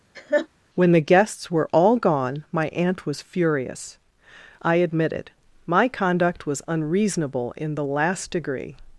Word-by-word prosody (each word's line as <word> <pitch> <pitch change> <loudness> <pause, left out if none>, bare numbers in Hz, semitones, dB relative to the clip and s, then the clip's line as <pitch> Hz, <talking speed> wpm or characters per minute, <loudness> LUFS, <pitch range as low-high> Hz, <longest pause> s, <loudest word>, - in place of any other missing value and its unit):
When 180 -1 +5
the 170 - +7
guests 185 +4 +3
were 160 -3 0
all 200 +9 +6
gone, 150 - 0
my 160 -3 -1
aunt 175 +5 -2
was 145 -3 -6
furious. 155 -8 -3 0.6
I 170 0 +2
admitted 165 -3 -1 0.3
my 190 +9 +4
conduct 180 -7 0
was 145 -2 -4
unreasonable 160 - -2
in 155 -1 -6
the 150 -1 -4
last 155 +7 -1
degree. 145 -7 -6
165 Hz, 135 wpm, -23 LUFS, 150-180 Hz, 0.6 s, the